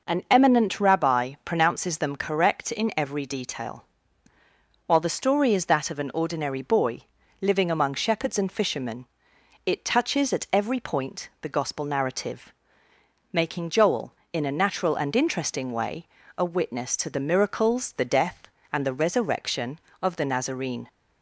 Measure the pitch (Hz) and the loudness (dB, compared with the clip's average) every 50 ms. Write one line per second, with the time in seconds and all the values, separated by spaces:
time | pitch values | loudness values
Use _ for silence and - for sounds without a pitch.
0 | _ - 170 180 - _ 247 254 269 269 247 240 226 190 - - 202 196 190 180 | _ -2 -4 -4 2 _ 6 8 8 8 8 6 4 2 0 2 6 6 6 6
1 | 156 135 127 123 123 131 143 _ _ - 170 165 160 170 - - - 180 156 - | 6 4 4 4 2 -2 -6 _ _ -4 2 4 4 4 2 0 -4 -6 -4 -2
2 | 160 143 143 - - - 156 151 170 202 - - - - - - 220 220 - 160 | -4 -4 -4 -6 -6 -4 0 2 2 2 2 0 -8 -8 -4 -2 -2 -2 0 -2
3 | 147 139 143 147 139 131 139 131 127 - - - 117 117 - 127 _ _ _ _ | -4 -2 -4 -6 -6 -4 -6 -8 -8 -8 -8 -8 -8 -8 -8 -12 _ _ _ _
4 | _ _ _ _ _ _ _ _ _ _ _ _ _ _ _ _ _ - 170 160 | _ _ _ _ _ _ _ _ _ _ _ _ _ _ _ _ _ 2 2 4
5 | 156 165 - - - 262 277 294 285 247 208 185 170 - 165 151 - - 151 139 | 4 0 -4 0 0 2 2 4 4 4 4 2 4 2 2 2 2 -6 -6 -6
6 | 143 135 - 165 165 165 170 160 151 139 135 135 135 _ 226 208 147 117 120 135 | -6 -4 -2 -2 -2 -2 -2 -4 -4 -4 -4 -6 0 _ 2 2 2 0 -2 -6
7 | _ _ _ _ _ _ _ _ - 190 196 196 185 175 165 156 143 139 139 - | _ _ _ _ _ _ _ _ -2 0 2 2 2 0 2 0 0 0 0 -2
8 | - - 220 - - 247 - 208 196 185 - - 202 - - 143 131 120 110 123 | 0 0 0 0 0 -2 0 -2 -2 -2 -2 -2 -2 -2 -2 -4 -4 -6 -6 -8
9 | 127 _ _ _ _ _ _ _ _ _ _ _ _ 185 180 - _ - - 240 | -12 _ _ _ _ _ _ _ _ _ _ _ _ -2 -2 -2 _ 0 0 0
10 | 240 - - 277 285 254 202 - - _ - 202 202 220 262 247 _ - - 139 | 0 2 0 0 0 0 -2 -4 -2 _ 0 0 0 0 -4 -6 _ -4 -4 -4
11 | 131 135 - - - - _ _ - 147 135 147 135 - - - 147 147 143 139 | -4 -4 -10 -14 -16 -18 _ _ -12 -4 -2 -2 -2 -2 -6 -6 -6 -4 -2 -2
12 | 135 131 - - - 123 120 127 - - _ _ _ _ _ _ _ _ _ _ | -2 -2 -4 -6 -8 -8 -10 -10 -16 -20 _ _ _ _ _ _ _ _ _ _
13 | _ _ _ _ _ _ - 175 165 165 - 180 170 165 - 226 214 190 135 113 | _ _ _ _ _ _ -2 -2 -2 -2 -4 -8 -6 -2 4 4 4 6 4 0
14 | - - _ _ _ _ - - 147 139 139 156 190 196 - - - 165 147 - | -4 -10 _ _ _ _ -4 -2 -2 -2 0 0 0 0 0 -2 0 0 0 0
15 | 147 143 143 240 311 330 - 185 147 - - 139 131 127 120 113 113 107 - 170 | -2 0 0 0 0 0 -2 -4 -4 -4 -6 -6 -6 -4 -4 -4 -4 -4 -6 -10
16 | - _ _ _ - - - - 180 175 165 180 - - - 123 123 - - - | -14 _ _ _ -20 -14 -4 -4 -4 -2 0 -4 -4 -2 -4 -8 -6 -6 -6 -6
17 | - 151 131 139 135 147 170 190 208 196 - - 220 226 240 254 247 - - - | -6 -4 -4 -4 -2 2 2 2 2 0 0 0 0 0 0 -2 -6 -8 -4 -4
18 | 127 123 - 131 131 - - - - _ _ _ _ _ - 147 139 135 131 135 | -2 2 2 2 2 0 -4 -14 -20 _ _ _ _ _ -4 -2 -2 -2 0 0
19 | 156 170 - 254 220 151 123 - - - - 143 120 120 147 - _ _ _ _ | -2 0 0 0 0 0 -2 -4 -4 -6 -4 -4 -4 -6 -8 -12 _ _ _ _
20 | - 185 170 - 147 139 131 127 127 - 131 127 135 131 123 117 117 - _ _ | -4 -4 -2 -2 -2 -2 -2 -2 -2 -4 -6 -6 -6 -6 -6 -8 -10 -14 _ _
21 | _ _ _ _ | _ _ _ _